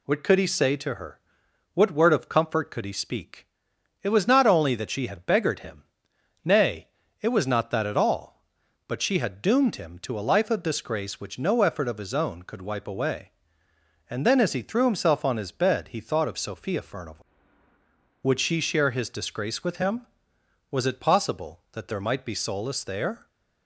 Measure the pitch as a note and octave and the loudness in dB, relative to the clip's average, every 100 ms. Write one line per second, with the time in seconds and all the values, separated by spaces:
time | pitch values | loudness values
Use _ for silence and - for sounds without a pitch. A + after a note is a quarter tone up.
0 | - C#3+ - F#3+ F#3 - C3+ C#3 C#3+ A#2 | -2 -2 4 4 4 2 2 0 -4 -8
1 | D#2+ - _ _ _ _ _ - - C#3+ | -10 -14 _ _ _ _ _ 2 2 6
2 | E3 D3+ - D#3 D#3+ D#3+ C#3+ - G2+ G2 | 6 6 4 0 2 -2 -2 -6 -6 -8
3 | - A2+ - - _ _ _ _ _ _ | -6 -8 -8 -20 _ _ _ _ _ _
4 | G3+ G#3+ F3+ C4 A#3+ E3+ D3 A2+ G#2+ - | 0 2 6 6 8 6 4 0 -2 -4
5 | A#2+ F#2+ - G3+ G3+ G2 C#2+ D2 _ _ | -6 -6 0 2 2 -4 -10 -18 _ _
6 | _ _ _ _ D#3+ G#3 D3+ F2 - _ | _ _ _ _ 2 4 4 0 -12 _
7 | _ _ G#3+ B3 C3 A#2+ - A#2 G#2 A2 | _ _ 0 0 2 0 2 -2 0 0
8 | A3 A#2+ - _ _ _ _ _ - A2+ | 0 -2 -6 _ _ _ _ _ -8 -6
9 | - F#3+ A#2 F#2+ F3 C4 C4 - E2 F2 | -2 0 -2 -2 2 4 2 -2 -12 -12
10 | - A2 A2 F3+ A3 G#3+ E3 D3 - A2 | -8 -4 2 2 2 -2 -2 -4 -4 -6
11 | G2+ - G2 - D3 A#3+ F#3 - B2 A2 | -6 -10 -12 -4 0 2 2 2 -4 -4
12 | F#2+ C3+ D3+ E2+ F2+ G2 F#2+ G#2 A2 G2 | -4 -2 -2 -6 -12 -12 -8 -6 -6 -4
13 | D3 G2 - _ _ _ _ _ _ _ | -4 -4 -12 _ _ _ _ _ _ _
14 | _ B2 F3+ C4+ G#3+ C3 - A3+ B3+ G3 | _ -2 2 4 2 0 -2 0 0 2
15 | E3+ D3 C#3 A#2 G2 _ F3+ A#2 D#2+ A2+ | 2 2 0 -2 -4 _ 0 0 -4 -10
16 | - D#3 C#3 - - F#2+ - E3 - G2 | -4 -2 -2 -4 -10 -8 -6 -6 -6 -12
17 | E2 D#2 _ _ _ _ _ _ _ _ | -12 -16 _ _ _ _ _ _ _ _
18 | _ _ C3 C3 - E3 - D#3+ C#3+ B2 | _ _ -2 0 0 -2 0 0 0 0
19 | A2+ - - - G#2+ - F3+ E3+ F#3+ A#3 | -6 -6 -8 -6 -6 -4 -6 -2 -4 -4
20 | - _ _ _ _ _ _ C3+ B2+ - | -10 _ _ _ _ _ _ -2 -2 0
21 | - F#3+ - F2+ E2 D#2+ _ - - G#2 | 2 2 2 -6 -10 -14 _ -14 -8 -4
22 | G#2 C#3 - G2+ - G2+ A#2+ C3+ - F#2+ | -2 -4 -4 -6 -4 -4 -6 -8 -8 -4
23 | D3 A3+ _ _ _ _ | -4 -6 _ _ _ _